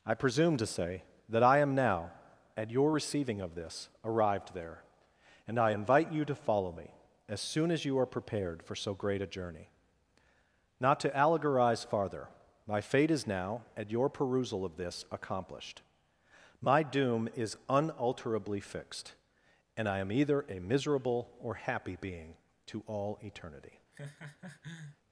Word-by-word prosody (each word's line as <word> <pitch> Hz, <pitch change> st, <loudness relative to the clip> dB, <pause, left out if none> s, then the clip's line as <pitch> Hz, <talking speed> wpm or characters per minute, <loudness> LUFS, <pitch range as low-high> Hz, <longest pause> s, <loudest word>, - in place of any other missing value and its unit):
I 110 Hz, -, 0 dB
presume 145 Hz, +7 st, +4 dB
to 110 Hz, -, 0 dB
say, 90 Hz, -2 st, -4 dB, 0.3 s
that 115 Hz, +2 st, +4 dB
I 130 Hz, +3 st, +9 dB
am 140 Hz, -2 st, +3 dB
now, 95 Hz, -11 st, +2 dB, 0.5 s
at 110 Hz, +1 st, -5 dB
your 140 Hz, +5 st, +4 dB
receiving 145 Hz, -8 st, -1 dB
of 85 Hz, -2 st, -9 dB
this, 85 Hz, -2 st, -9 dB, 0.2 s
arrived 110 Hz, -3 st, +1 dB
there; 80 Hz, -1 st, -11 dB, 0.6 s
and 115 Hz, +3 st, -2 dB
I 110 Hz, -2 st, +5 dB
invite 130 Hz, +11 st, +4 dB
you 155 Hz, -1 st, 0 dB
to 145 Hz, -1 st, -3 dB
follow 100 Hz, -7 st, 0 dB
me, 80 Hz, -, -15 dB, 0.4 s
as 100 Hz, -2 st, -6 dB
soon 160 Hz, +9 st, 0 dB
as 160 Hz, -2 st, 0 dB
you 135 Hz, -1 st, 0 dB
are 125 Hz, -1 st, 0 dB
prepared 95 Hz, -8 st, -4 dB
for -, -, -11 dB
so 105 Hz, -, -3 dB
great 100 Hz, 0 st, -2 dB
a 100 Hz, 0 st, -6 dB
journey. 85 Hz, -4 st, -11 dB, 1.1 s
Not 140 Hz, +3 st, +5 dB
to 150 Hz, -, 0 dB
allegorize 140 Hz, -5 st, +4 dB
farther 100 Hz, -7 st, -2 dB, 0.4 s
my 105 Hz, -1 st, -1 dB
fate 135 Hz, +9 st, +4 dB
is 150 Hz, -8 st, +2 dB
now, 105 Hz, +3 st, -4 dB
at 110 Hz, -1 st, -8 dB
your 125 Hz, +5 st, +2 dB
perusal 125 Hz, -9 st, -1 dB
of 85 Hz, -4 st, -8 dB
this, 90 Hz, 0 st, -7 dB
accomplished. -, -, -8 dB, 0.8 s
My 155 Hz, -, +6 dB
doom 125 Hz, -5 st, +1 dB
is 110 Hz, -5 st, -4 dB
unalterably 120 Hz, -8 st, 0 dB
fixed; -, -, -11 dB, 0.6 s
and 110 Hz, -2 st, -2 dB
I 95 Hz, -1 st, 0 dB
am 95 Hz, +1 st, -4 dB
either 145 Hz, +3 st, +3 dB
a 95 Hz, -, -8 dB
miserable 125 Hz, +2 st, 0 dB
or -, -, -6 dB
happy 90 Hz, -, -5 dB
being 85 Hz, -4 st, -11 dB, 0.3 s
to 110 Hz, -, -9 dB
all 105 Hz, -1 st, -5 dB
eternity. 90 Hz, -9 st, -16 dB
115 Hz, 155 wpm, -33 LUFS, 100-135 Hz, 1.1 s, I